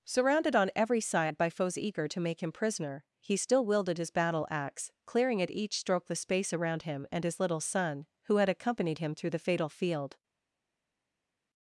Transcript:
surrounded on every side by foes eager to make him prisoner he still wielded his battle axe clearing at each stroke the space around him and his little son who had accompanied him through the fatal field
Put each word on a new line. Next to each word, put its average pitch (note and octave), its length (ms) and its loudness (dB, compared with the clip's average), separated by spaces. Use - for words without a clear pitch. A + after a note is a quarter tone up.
surrounded C#4 500 2
on G3 200 4
every A3+ 260 2
side D#3+ 360 0
by E3+ 120 2
foes F#3 280 -2
eager F3 300 -2
to D3+ 140 -4
make E3 220 -2
him E3+ 100 -2
prisoner D#3 520 -4
he - 160 0
still B3 300 4
wielded G3+ 320 2
his E3+ 140 -4
battle E3+ 380 0
axe - 420 -6
clearing A#3+ 360 2
at F3 100 0
each G#3 260 -4
stroke F3+ 280 0
the F3 100 -4
space F#3+ 380 -2
around E3 300 -2
him C#3+ 280 -6
and E3 120 -2
his E3+ 160 -2
little E3+ 200 0
son D#3 460 -2
who G#3 140 2
had G3+ 100 4
accompanied F#3 520 -2
him D3+ 140 -2
through E3 180 -4
the D#3+ 80 -2
fatal E3+ 280 0
field D3 500 -4